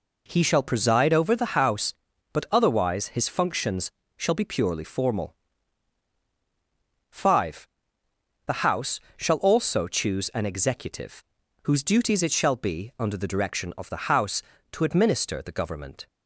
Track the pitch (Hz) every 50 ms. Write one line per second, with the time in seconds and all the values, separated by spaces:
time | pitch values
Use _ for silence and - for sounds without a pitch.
0 | _ _ _ _ _ - - 170 160 - 170 147 131 - 131 110 101 117 113 120
1 | 135 156 160 156 165 175 233 226 240 - - 156 135 123 107 104 - - - _
2 | _ _ _ _ _ _ _ 151 - - - 240 233 170 117 107 92 87 90 101
3 | - - - 120 - - - - 180 180 - - - 120 95 92 - - _ _
4 | _ _ _ _ - - 170 180 208 _ - - 113 92 85 78 78 - - -
5 | 131 127 110 95 80 - _ _ _ _ _ _ _ _ _ _ _ _ _ _
6 | _ _ _ _ _ _ _ _ _ _ _ _ _ _ _ _ _ _ _ _
7 | _ _ - - - 196 180 131 92 80 - - - _ _ _ _ _ _ _
8 | _ _ _ _ _ _ _ _ _ - 131 - - 160 101 104 135 - - -
9 | _ _ _ - - - 160 156 - 196 208 240 - - - 98 85 87 - -
10 | - 107 95 95 95 - - 113 107 104 90 98 - 131 120 - - - - -
11 | 60 52 - - _ _ _ _ _ _ _ _ _ - 143 143 - - 202 240
12 | 240 - 214 185 175 160 - - - 147 131 110 - 101 80 82 98 120 _ -
13 | 117 104 101 92 101 90 98 98 101 92 - - - 87 - - 90 - - -
14 | - - 151 131 107 98 - - - _ _ _ _ _ - - 160 151 - 175
15 | 214 - - - - - 78 67 - - 80 - 85 80 82 73 71 67 69 -
16 | - _ _ _ _